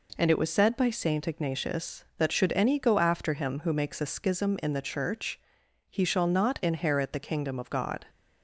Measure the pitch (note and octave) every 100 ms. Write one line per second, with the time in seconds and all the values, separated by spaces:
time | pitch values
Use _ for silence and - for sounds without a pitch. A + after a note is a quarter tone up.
0 | _ - E3+ D#3+ D#3+ - G#3+ B3 B3 -
1 | E3 D3+ E3 D3+ C#3+ C3 - D#3+ - -
2 | - - D#3 - F3+ - A3 C#4+ A#3+ G3+
3 | E3+ E3+ - C#3+ C#3 C#3 E3+ D3+ D3 -
4 | D3 - F#3 F3+ G3+ G3 D3+ C#3+ - D3
5 | C3+ A3 - - _ _ _ _ _ -
6 | F3+ F#3 F3 F3+ A3 C4+ E3+ E3 D#3+ C#3+
7 | C#3 C#3 - D3+ C#3 B2+ B2 C3+ B2 -
8 | - _ _ _